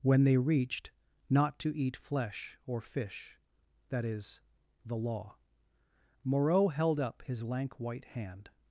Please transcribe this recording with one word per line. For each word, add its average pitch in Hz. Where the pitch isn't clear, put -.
When 135
they 135
reached, 127
"Not 139
to 151
eat 135
Flesh -
or 120
Fish, -
that 120
is 107
the 113
Law," 110
Moreau 147
held 160
up 127
his 120
lank 127
white 120
hand. 101